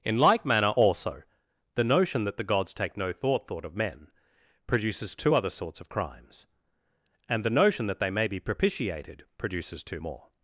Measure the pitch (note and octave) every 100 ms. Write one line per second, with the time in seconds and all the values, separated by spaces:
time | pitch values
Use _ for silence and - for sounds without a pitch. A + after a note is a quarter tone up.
0 | - A2 D#3 A3+ C#3+ A2 G#2 B2+ G#2+ F2
1 | - F2+ - _ _ _ _ - A2+ D3
2 | F#3+ B2 G#2 - G2+ G2+ G2 - F#2+ -
3 | F#2 - C3 C3 - E2+ D#2 F2+ G#2 D2+
4 | D2+ _ _ _ _ _ - A#2+ G#2+ G2+
5 | G#2 - D3+ D3 F#2+ - F2 - - G#2+
6 | D#2+ - - - - _ _ _ _ _
7 | _ _ - A2+ A2 B2 G3+ - G#2+ F#2+
8 | F#2+ G2 A2 A#2 - G#2 - - G#2+ D#2+
9 | - D#2 - - G#2 F2+ - E2 - E2
10 | D#2+ B1+ _ _